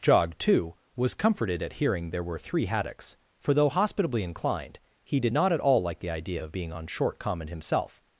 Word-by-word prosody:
Jog, 85 -1 +5
too, 85 +1 +3 0.2
was 125 0 +2
comforted 115 - +1
at - - -4
hearing 85 -1 0
there 90 +1 -3
were 85 -2 -5
three - - -1
haddocks, - - -3 0.2
for 145 - +2
though 150 0 +5
hospitably 175 - +2
inclined, 85 -2 -4 0.2
he 140 - 0
did 120 -1 +1
not 190 +8 +4
at 165 - +2
all 135 -6 +5
like 85 -2 -4
the 90 - -5
idea 80 +1 -4
of 80 - -12
being 85 -3 -5
on 80 0 -9
short - - -1
common 80 -3 -4
himself. 80 -1 -2
90 Hz, 205 wpm, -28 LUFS, 85-135 Hz, 0.2 s, Jog